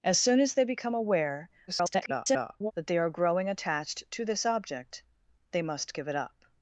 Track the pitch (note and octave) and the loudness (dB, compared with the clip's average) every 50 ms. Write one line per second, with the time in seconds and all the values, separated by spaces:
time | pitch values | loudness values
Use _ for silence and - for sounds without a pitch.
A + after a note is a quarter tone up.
0 | - F#3+ F3+ - - B3+ B3 C4 C#4 C4 - C4+ B3+ A#3 B3+ - - A#3+ A#3 A#3 | 2 2 2 4 4 6 6 6 6 6 4 2 2 2 0 -2 -2 -2 -2 0
1 | A3 G#3 G3 E3 D#3 D3 C#3 C#3+ D#3+ - _ _ - - F#3 - F3 F3 - F#3 | 2 2 2 2 2 0 -2 -6 -8 -14 _ _ -10 -6 -2 0 0 2 0 -2
2 | - - C#3 B2 - - C4 C3+ A#2 - - _ G3+ G#3+ - F3 D#3 - F3 E3+ | 0 0 -4 -4 0 0 0 0 0 -4 -8 _ -6 -4 -4 -6 -4 0 2 2
3 | E3 E3+ D#3 E3+ F3 F3 E3+ F#3 F#3+ G3 G3 - - F#3 D#3 D3 D#3 - - - | 2 0 0 2 2 2 2 2 0 -2 -4 -4 -4 -2 -2 -2 -4 -6 -10 -12
4 | - _ - - A#3 G#3+ G#3+ G3 - A#3 A3+ A3+ G3 - D3 B2+ B2+ _ - - | -12 _ -8 -6 -4 -2 -2 0 0 0 0 -2 -4 -6 -10 -10 -10 _ -18 -18
5 | _ _ _ _ _ _ _ _ _ _ - F3 E3 D#3+ D3+ C#3+ - - - D#3 | _ _ _ _ _ _ _ _ _ _ -2 -2 -2 -2 -4 -4 -6 -8 -8 -8
6 | C#3 D3+ C#3+ C#3+ B2+ - _ _ _ _ _ _ | -6 -4 -4 -4 -4 -6 _ _ _ _ _ _